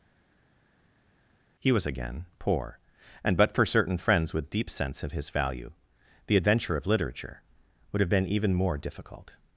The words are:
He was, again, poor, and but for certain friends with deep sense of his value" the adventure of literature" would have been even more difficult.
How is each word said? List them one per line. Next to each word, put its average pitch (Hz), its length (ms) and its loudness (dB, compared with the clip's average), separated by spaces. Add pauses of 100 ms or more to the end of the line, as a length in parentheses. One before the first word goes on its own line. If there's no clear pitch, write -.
(1600)
He 131 120 2
was, 104 140 2
again, 64 400 -6 (120)
poor, 67 400 -4 (460)
and 95 120 2
but 101 180 6
for 117 100 4
certain 95 320 2
friends 82 380 2
with 76 160 -4
deep 110 180 -4
sense - 340 -4
of 76 100 -8
his 82 180 -6
value" 67 400 -4 (560)
the 104 100 4
adventure 101 420 2
of 73 120 -4
literature" 87 560 -4 (500)
would 104 80 -2
have 90 80 2
been 95 160 4
even 98 300 2
more 90 240 0
difficult. - 580 -12 (200)